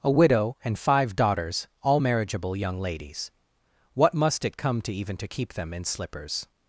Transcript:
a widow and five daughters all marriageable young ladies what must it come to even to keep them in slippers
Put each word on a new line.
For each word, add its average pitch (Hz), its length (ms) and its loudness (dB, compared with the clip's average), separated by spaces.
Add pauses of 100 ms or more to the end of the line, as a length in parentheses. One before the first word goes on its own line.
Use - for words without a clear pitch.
a 147 60 2
widow 135 540 4
and 110 160 -2
five 139 360 2
daughters 87 520 0 (160)
all 139 160 4
marriageable 107 580 0
young 95 240 -4
ladies 76 520 -8 (600)
what 143 220 4
must 151 320 2
it - 100 -2
come 123 260 0
to 107 120 -6
even 98 240 -6
to - 100 -8
keep - 260 -8
them 85 200 -6
in 87 100 -6
slippers - 640 -8 (200)